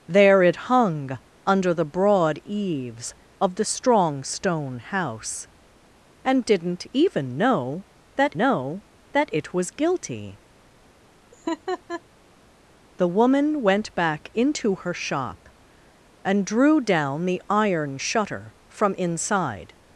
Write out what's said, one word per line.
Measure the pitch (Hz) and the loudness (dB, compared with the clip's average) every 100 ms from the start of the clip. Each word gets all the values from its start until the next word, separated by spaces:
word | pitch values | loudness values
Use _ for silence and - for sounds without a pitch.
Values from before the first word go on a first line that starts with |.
| - | 2
There | 185 196 196 | 6 8 8
it | 180 165 - | 6 2 2
hung | 254 220 156 135 135 _ _ | 2 2 -2 -6 -10 _ _
under | - 196 185 | 0 2 2
the | 165 | 0
broad | 156 180 202 202 160 147 | -2 0 2 4 2 -2
eaves | - 208 196 147 123 117 - - _ _ | -6 -6 -4 -4 -6 -10 -14 -14 _ _
of | 196 | -2
the | 185 | -2
strong | 214 - 262 226 170 139 | -4 -2 2 4 2 -2
stone | 135 - 190 165 139 123 | -8 -4 -4 -2 -4 -8
house, | - 196 156 113 - - - _ _ _ _ _ _ _ | -6 -6 -4 -8 -10 -12 -14 _ _ _ _ _ _ _
and | - 262 | 0 0
didn't | 233 202 175 180 - | 2 0 2 -6 -4
even | 254 370 - 131 123 | 0 2 0 -4 0
know | 240 202 123 160 - _ _ | 0 0 -2 -8 -12 _ _
that | - 285 156 | -2 -2 0
know | 254 190 131 190 - _ _ | 0 0 -2 -8 -14 _ _
that | 190 202 | -2 0
it | 156 - | -4 -2
was | 180 180 | -4 -4
guilty. | - 320 370 - 113 101 98 _ _ _ _ - _ _ _ _ - - 320 - 359 - 339 - _ _ _ _ _ _ _ _ - | -2 0 0 -6 -10 -12 -16 _ _ _ _ -20 _ _ _ _ -10 -6 -6 -6 -8 -8 -12 -12 _ _ _ _ _ _ _ _ -2
The | 180 | 0
woman | 185 247 277 294 302 | 4 4 4 2 2
went | 208 196 214 | 2 0 -2
back | - 170 151 - | -2 -2 -2 -6
into | 214 262 294 220 | 0 0 0 -2
her | 190 175 | -2 -4
shop | 170 - 151 120 95 - _ - - - _ _ _ | -6 -6 -4 -6 -10 -20 _ -20 -20 -20 _ _ _
and | - 202 | 0 0
drew | 185 214 285 311 | 0 2 4 4
down | 226 170 143 143 | 2 0 0 -2
the | 180 180 - | -2 -4 0
iron | 208 214 170 147 135 | 2 2 0 -2 -6
shutter | - 233 202 110 110 - _ | -2 -2 -2 -8 -12 -20 _
from | - 208 | -2 0
inside. | 185 180 165 - 202 151 98 76 - _ | 0 -2 -2 -2 0 -2 -6 -14 -20 _